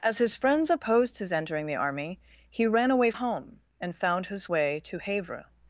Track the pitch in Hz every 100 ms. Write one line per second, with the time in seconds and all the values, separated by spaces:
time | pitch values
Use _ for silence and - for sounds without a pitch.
0 | 226 220 233 - 262 294 320 339 233 233
1 | 240 - 190 165 160 156 151 135 143 139
2 | 151 185 _ - _ - 226 226 254 254
3 | 240 220 247 175 - - _ _ 175 170
4 | 185 175 190 202 - 165 147 151 - 175
5 | - 202 170 120 - _